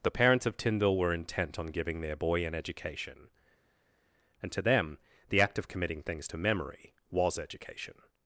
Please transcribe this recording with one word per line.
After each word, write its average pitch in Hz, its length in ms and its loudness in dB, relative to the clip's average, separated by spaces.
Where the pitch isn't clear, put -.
The 107 80 2
parents 127 360 4
of 113 100 -2
Tyndall 101 400 4
were 87 160 2
intent 82 460 -4
on 82 80 -4
giving 82 340 -4
their 78 140 -4
boy 82 320 0
an 80 80 -4
education. - 760 -8
And 92 80 -6
to 95 120 -4
them, 95 360 2
the 98 120 4
act 101 160 4
of 101 120 -4
committing 82 340 -4
things 80 240 -6
to - 100 -8
memory 90 580 -2
was 90 260 2
education. - 640 -12